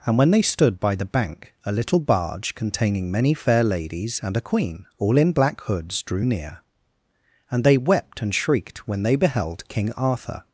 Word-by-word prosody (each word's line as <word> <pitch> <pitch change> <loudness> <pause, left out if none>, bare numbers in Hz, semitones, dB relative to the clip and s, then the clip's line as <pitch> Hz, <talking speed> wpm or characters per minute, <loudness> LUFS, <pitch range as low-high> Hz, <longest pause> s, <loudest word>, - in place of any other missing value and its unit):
And 115 -1 +2
when 140 +6 +6
they 215 +2 +6
stood 145 - +3
by 100 0 0
the 100 +1 -5
bank, 95 - -4
a 100 - -4
little 115 - +1
barge 95 - -1
containing 100 -4 -2
many 125 +9 +2
fair 120 -6 +2
ladies 90 +2 -3
and 95 - -4
a 115 - 0
Queen, 100 - -3
all 105 +6 +2
in 155 +4 +5
black 140 -3 +1
hoods, 90 -2 -3
drew 95 +7 -3
near, 90 -12 -3 0.9
and 120 -1 -1
they 140 -1 +8
wept 140 0 0
and 105 -2 -2
shrieked - - -1
when 100 -1 -3
they 120 +6 +3
beheld 110 - -1
King 110 +1 -3
Arthur. 130 0 -3
110 Hz, 190 wpm, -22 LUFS, 95-130 Hz, 0.9 s, they